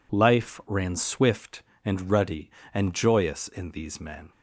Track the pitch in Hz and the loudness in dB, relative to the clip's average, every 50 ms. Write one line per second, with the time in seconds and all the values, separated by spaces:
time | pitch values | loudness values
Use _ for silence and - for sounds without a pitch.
0 | _ _ - 101 110 120 123 120 - - - - - - 101 98 92 90 87 82 | _ _ 2 4 6 6 6 4 2 -4 -16 -18 -10 -4 -2 -2 -2 -2 -4 -4
1 | - - - - 135 123 101 - - - - - _ _ _ _ _ 104 98 92 | -6 -8 0 2 2 2 2 0 -8 -20 -20 -20 _ _ _ _ _ -2 -2 -2
2 | 92 92 104 104 98 - 82 76 76 _ _ - - - - 101 101 95 87 - | 0 2 2 2 2 0 -4 -10 -10 _ _ -20 -20 -8 -4 -2 -2 -2 -2 2
3 | - 113 113 107 92 78 71 - - - - 104 92 85 82 80 80 78 - - | 2 4 4 4 2 0 -4 -8 -12 -12 -10 -10 -10 -10 -10 -10 -10 -10 -12 -12
4 | 85 78 73 73 80 80 _ _ | -12 -12 -12 -14 -16 -20 _ _